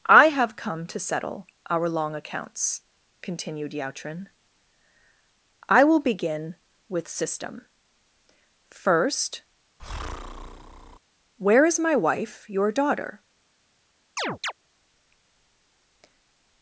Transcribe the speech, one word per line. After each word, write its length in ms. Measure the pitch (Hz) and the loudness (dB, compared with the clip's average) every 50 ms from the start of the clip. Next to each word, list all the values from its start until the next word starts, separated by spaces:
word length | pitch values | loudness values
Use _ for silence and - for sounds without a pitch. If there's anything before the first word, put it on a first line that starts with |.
| _ | _
I 200 | - 196 240 285 | 8 10 10 10
have 280 | 320 294 277 247 220 226 | 8 4 0 -2 -2 -2
come 320 | - - 214 165 160 165 | -10 -8 -6 -6 -6 -8
to 120 | 170 - 190 | -8 -8 -10
settle 480 | - - 156 139 - - - 202 190 _ _ _ _ - | -6 -4 -4 -4 -4 -6 -8 -10 -12 _ _ _ _ -4
our 180 | 170 165 170 | -2 0 0
long 280 | 170 165 160 156 151 156 | 0 -2 -2 -4 -4 -6
accounts," 680 | 151 147 - - - - - _ - - - - - _ _ _ _ _ _ _ _ | -8 -10 -8 -8 -8 -8 -10 _ -4 -4 -4 -4 -8 _ _ _ _ _ _ _ _
continued 500 | - - 175 160 - - 156 151 151 143 | -8 -8 -8 -6 -8 -8 -8 -8 -8 -8
Yautrin." 560 | 147 147 135 135 135 - - 151 156 175 196 - _ _ _ _ _ _ _ _ _ _ _ _ _ _ _ _ _ _ _ _ _ _ _ _ _ _ - - | -6 -6 -8 -8 -10 -10 -12 -12 -10 -10 -12 -14 _ _ _ _ _ _ _ _ _ _ _ _ _ _ _ _ _ _ _ _ _ _ _ _ _ _ -2 4
I 140 | 190 233 277 | 6 6 8
will 160 | 302 320 311 | 6 4 2
begin 560 | 277 262 214 175 - 160 151 151 156 160 175 _ _ _ _ _ _ _ | 2 0 -2 -2 -2 -4 -4 -4 -6 -10 -12 _ _ _ _ _ _ _
with 180 | 190 170 165 | -6 -6 -6
system. 600 | - - - 160 156 - - - - - - - _ _ _ _ _ _ _ _ _ _ _ _ _ _ _ _ _ _ _ _ _ | -6 -8 -6 -6 -6 -6 -10 -12 -14 -14 -16 -20 _ _ _ _ _ _ _ _ _ _ _ _ _ _ _ _ _ _ _ _ _
First, 760 | - - - 202 170 165 180 277 - - - - - - _ _ _ _ _ _ _ _ - - - - - - - - - - - - - 64 - - - - - - - - - - _ _ _ _ _ _ _ | -20 -2 2 4 4 4 4 0 0 -4 -6 -6 -8 -14 _ _ _ _ _ _ _ _ -14 -12 -10 -10 -10 -10 -10 -12 -12 -14 -14 -14 -16 -16 -18 -18 -20 -20 -20 -20 -20 -20 -20 -20 _ _ _ _ _ _ _
where 280 | _ 190 196 214 254 302 | _ 2 6 6 8 8
is 140 | 339 320 - | 6 4 2
my 160 | 330 330 311 | 0 2 2
wife, 540 | 240 165 151 135 - 208 - - - - - | 4 2 2 0 0 -4 -8 -10 -20 -16 -6
your 220 | 202 190 196 214 | -2 0 0 2
daughter. 500 | 208 277 277 294 - - - - - - _ _ _ _ _ _ _ _ _ _ _ _ _ _ _ _ _ _ _ - 494 - - - - - - _ _ _ _ _ _ _ _ _ _ _ _ _ _ _ _ _ _ _ _ _ _ _ _ _ _ _ _ _ - _ _ _ _ _ _ _ _ _ _ _ | 2 0 0 2 0 -2 -4 -10 -12 -16 _ _ _ _ _ _ _ _ _ _ _ _ _ _ _ _ _ _ _ -8 -6 -6 -6 -8 -10 -12 -12 _ _ _ _ _ _ _ _ _ _ _ _ _ _ _ _ _ _ _ _ _ _ _ _ _ _ _ _ _ -20 _ _ _ _ _ _ _ _ _ _ _